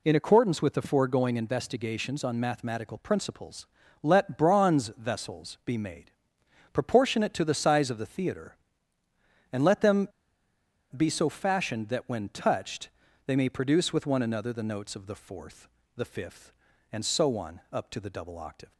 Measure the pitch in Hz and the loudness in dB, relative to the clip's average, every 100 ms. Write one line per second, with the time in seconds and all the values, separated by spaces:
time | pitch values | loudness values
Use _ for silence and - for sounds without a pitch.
0 | 156 151 - 214 233 160 147 - - 143 | 4 2 6 6 6 2 0 0 0 2
1 | 131 131 123 120 113 127 - 123 110 110 | 2 2 0 -2 -2 -4 -4 -8 -6 -6
2 | - 143 127 117 123 - 120 113 113 110 | -6 -6 -4 -4 -4 -6 -8 -8 -8 -14
3 | - 208 - - 82 - - _ _ _ | -4 -2 -2 -12 -16 -16 -20 _ _ _
4 | 147 190 - 131 156 202 190 151 110 107 | 4 4 4 2 6 6 6 4 0 -8
5 | 113 104 - 87 82 - - 117 101 78 | -6 -6 -6 -12 -16 -10 -4 -4 -4 -10
6 | - _ _ _ _ _ _ - - 233 | -20 _ _ _ _ _ _ -2 4 4
7 | 262 233 214 - 156 143 165 151 127 110 | 6 2 0 0 0 2 4 4 2 -4
8 | 107 - 180 87 82 _ _ _ _ _ | -8 -4 -4 -6 -14 _ _ _ _ _
9 | _ _ _ _ _ 127 156 208 214 202 | _ _ _ _ _ 2 4 6 4 4
10 | 196 _ _ _ _ _ _ _ _ 131 | -2 _ _ _ _ _ _ _ _ -2
11 | 160 - 156 - 196 190 - 117 107 123 | -2 2 -2 -2 -2 -2 -2 -6 -4 -6
12 | - 120 101 - 220 107 - - - _ | -4 -6 -6 -2 0 0 -4 -14 -16 _
13 | _ _ - 135 131 - 127 160 - 160 | _ _ -2 0 0 -2 2 2 2 -2
14 | 147 135 117 110 110 117 110 104 101 107 | 0 0 0 -2 -4 -6 -6 -6 -8 -14
15 | 95 98 - 95 - - - _ _ - | -12 -12 -12 -14 -14 -20 -20 _ _ -10
16 | 120 - 87 - - _ _ _ _ 110 | -8 -8 -12 -14 -20 _ _ _ _ -8
17 | 110 - 151 110 80 87 _ 127 - 120 | -4 0 2 0 -8 -14 _ -8 -8 -10
18 | 101 95 85 85 76 - - | -10 -10 -12 -12 -12 -14 -20